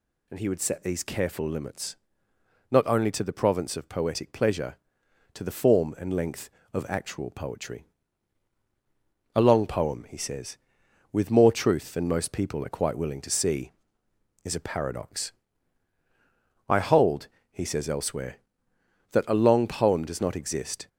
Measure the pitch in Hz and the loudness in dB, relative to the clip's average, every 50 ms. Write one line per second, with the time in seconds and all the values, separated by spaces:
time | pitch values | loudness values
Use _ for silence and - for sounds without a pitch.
0 | _ _ _ _ _ _ - 87 107 101 95 - - - - - - 92 90 - | _ _ _ _ _ _ -10 -6 -4 -4 -2 -2 -2 -4 -4 -4 -2 -4 -4 -4
1 | - - - - 92 87 - - 80 78 80 78 71 67 - - - - - _ | -6 -6 -2 -2 -2 -2 -2 -4 -4 -4 -4 -6 -8 -10 -12 -10 -12 -12 -12 _
2 | _ _ _ _ _ _ _ _ _ _ _ _ _ _ 127 131 - - 117 113 | _ _ _ _ _ _ _ _ _ _ _ _ _ _ 4 4 4 4 2 2
3 | 113 107 98 - 104 87 85 - - 104 92 90 82 - - - 76 _ - 92 | 2 0 -2 -2 -6 -6 -4 2 2 2 2 2 -4 -6 -8 -10 -12 _ -4 -2
4 | 82 82 78 - - _ - - - 110 98 85 69 64 - _ _ _ _ _ | -2 -2 -4 -6 -10 _ -4 0 0 0 0 -2 -8 -10 -10 _ _ _ _ _
5 | _ _ _ _ _ _ _ - 95 90 - - - 127 113 92 82 78 - - | _ _ _ _ _ _ _ -10 -10 -10 -8 2 6 6 6 6 4 0 -6 -8
6 | 90 92 92 90 85 82 73 - - - _ _ _ _ - 95 - - 92 95 | -6 -4 -2 -2 -2 -4 -6 -10 -14 -18 _ _ _ _ -8 -8 -6 -4 -6 -6
7 | - - - - 71 57 - - - 67 58 - - - 60 - - _ _ _ | -6 -10 -10 -10 -10 -10 -10 -10 -10 -10 -10 -12 -12 -14 -14 -14 -16 _ _ _
8 | _ _ _ _ _ _ _ _ _ _ _ _ _ _ _ _ _ _ _ _ | _ _ _ _ _ _ _ _ _ _ _ _ _ _ _ _ _ _ _ _
9 | _ _ _ _ _ _ _ 113 117 120 117 113 104 - - 92 82 76 67 60 | _ _ _ _ _ _ _ 4 6 6 6 6 4 0 -2 -2 -2 -2 -2 -6
10 | 67 - - 76 - - 69 67 62 - - _ _ _ _ _ _ _ _ _ | -12 -16 -12 -12 -10 -8 -8 -10 -10 -12 -16 _ _ _ _ _ _ _ _ _
11 | _ _ - 104 101 - 113 117 117 113 113 - - 117 90 76 - - - 85 | _ _ -2 -2 0 4 8 8 8 8 8 6 2 2 2 2 -2 -6 -4 -4
12 | 87 85 82 85 - - - - 98 - - 76 69 - - - 90 78 - 67 | 0 0 0 0 -2 -4 -4 -4 -4 -4 -4 -6 -6 -8 -4 -2 -2 -2 0 -2
13 | 82 76 69 69 - - - - - 90 78 67 64 - _ _ _ _ _ _ | -4 -4 -4 -8 -6 -4 -4 0 0 0 0 -2 -6 -10 _ _ _ _ _ _
14 | _ _ _ _ _ _ _ _ _ 90 82 82 _ - - 85 73 65 62 60 | _ _ _ _ _ _ _ _ _ -8 -8 -8 _ -6 -4 -4 -4 -4 -4 -8
15 | 53 _ - - - - _ _ _ _ _ _ _ _ _ _ _ _ _ _ | -12 _ -10 -10 -10 -10 _ _ _ _ _ _ _ _ _ _ _ _ _ _
16 | _ _ _ _ _ _ _ _ _ _ _ _ _ - 98 101 95 - 160 156 | _ _ _ _ _ _ _ _ _ _ _ _ _ 0 0 0 4 4 6 6
17 | 127 87 73 71 - - _ _ _ _ _ - 87 - - 76 71 76 76 71 | 6 4 2 -2 -8 -16 _ _ _ _ _ -8 -6 -4 -4 -4 -2 -2 -4 -4
18 | - - - 73 65 62 - _ _ _ _ _ _ _ _ _ _ _ _ _ | -4 -6 -6 -8 -10 -10 -12 _ _ _ _ _ _ _ _ _ _ _ _ _
19 | _ _ - 110 - - 110 107 113 117 117 120 120 110 - - 120 107 95 82 | _ _ 0 0 2 2 2 4 6 6 6 6 2 -2 0 2 4 4 4 2
20 | 80 82 85 - 101 87 85 90 76 - 82 71 62 - - - - _ _ | 0 -6 -4 -4 -4 -2 -2 -4 -6 -4 -4 -4 -4 -6 -10 -12 -12 _ _